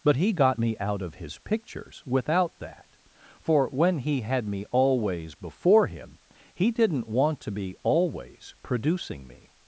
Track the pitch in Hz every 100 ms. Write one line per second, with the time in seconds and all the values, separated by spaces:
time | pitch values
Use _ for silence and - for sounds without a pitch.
0 | 147 131 202 175 131 127 117 110 101 101
1 | 90 - 78 - - 220 - - - -
2 | - 127 135 175 175 _ 80 - - _
3 | _ _ - - - 156 131 131 175 165
4 | 131 139 107 131 107 101 101 123 135 131
5 | 104 87 80 - 87 - 175 220 123 80
6 | - - _ - - - 214 233 220 147
7 | 113 110 151 151 - 101 95 90 113 147
8 | 180 87 62 - - - - 127 131 180
9 | - 76 65 62 - _